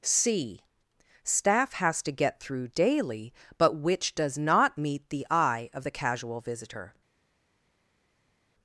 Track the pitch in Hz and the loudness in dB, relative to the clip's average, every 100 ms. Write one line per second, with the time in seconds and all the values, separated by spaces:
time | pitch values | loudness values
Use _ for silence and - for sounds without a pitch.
0 | - - 240 208 120 90 _ _ _ _ | 0 2 2 0 -4 -10 _ _ _ _
1 | _ _ - - 202 214 269 - 180 160 | _ _ -2 0 2 2 0 0 0 0
2 | - 135 143 - - 131 123 - 202 302 | -6 0 0 0 -8 -6 -4 2 2 2
3 | 165 110 110 - - - 165 156 156 185 | -2 -6 -12 -18 -20 2 4 4 -2 0
4 | - - 147 135 151 180 277 - 147 143 | -2 -2 -4 0 4 4 4 0 -4 -4
5 | _ 143 - 165 147 117 117 139 135 - | _ -8 0 2 2 0 -6 -8 -8 -4
6 | 131 120 120 117 117 113 110 113 95 _ | -4 -2 -6 -8 -8 -10 -10 -14 -14 _
7 | _ _ _ _ _ _ _ _ _ _ | _ _ _ _ _ _ _ _ _ _
8 | _ _ _ _ _ _ | _ _ _ _ _ _